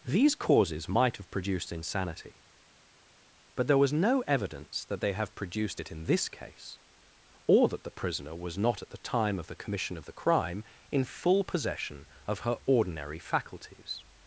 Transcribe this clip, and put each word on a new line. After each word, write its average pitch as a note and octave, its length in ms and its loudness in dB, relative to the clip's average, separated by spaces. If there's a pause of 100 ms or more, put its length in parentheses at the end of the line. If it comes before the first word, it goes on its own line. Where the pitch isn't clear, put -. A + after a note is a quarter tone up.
These A#3+ 300 4
causes E2+ 540 4
might A#2+ 280 2
have - 120 -14
produced F#2+ 420 -2
insanity, F2 720 -6 (1120)
but B2+ 120 2
there C#3 100 6
was C#3 160 6
no A3 340 2
evidence F2+ 580 -2
that G2 160 -4
they G2+ 120 0
have G2+ 220 -4
produced G#2+ 460 -4
it - 120 -8
in D#2+ 140 -8
this D#3+ 220 0
case, - 520 -16 (680)
or A3+ 220 6
that - 140 -4
the F2 80 -8
prisoner D#2+ 440 -4
was F2 220 -6
not A2+ 240 2
at - 80 -12
the - 80 -14
time G#2+ 420 0
of F2 80 -6
the E2+ 80 -10
commission F#2+ 420 -6
of D#2 100 -12
the - 60 -14
crime G#2 520 0 (260)
in C3+ 140 2
full F#3+ 400 2
possession D#2 600 -4 (200)
of G#2 140 -2
her A#2+ 240 0
ordinary E2+ 540 2
faculties. - 840 -6 (220)